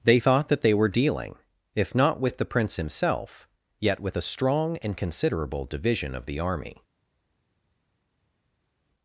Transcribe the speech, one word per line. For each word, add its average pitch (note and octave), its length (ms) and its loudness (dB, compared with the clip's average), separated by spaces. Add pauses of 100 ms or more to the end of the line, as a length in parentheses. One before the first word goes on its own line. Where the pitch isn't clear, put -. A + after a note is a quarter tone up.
They A#2+ 160 8
thought C3 320 2
that C#3+ 120 2
they G#2+ 120 6
were G#2+ 160 4
dealing, D2+ 460 -2 (400)
if G2+ 200 -2
not C#3+ 240 2
with B2 180 -2
the - 80 -2
prince A2+ 300 -2
himself, D#2+ 720 -4 (320)
yet G2 200 2
with F#2+ 180 -4
a - 40 0
strong D3+ 560 -2
and - 200 -6
considerable D#2 680 -2
division D2+ 500 -4
of C2 100 -10
the C#2+ 140 -6
army. E2+ 380 -6 (2250)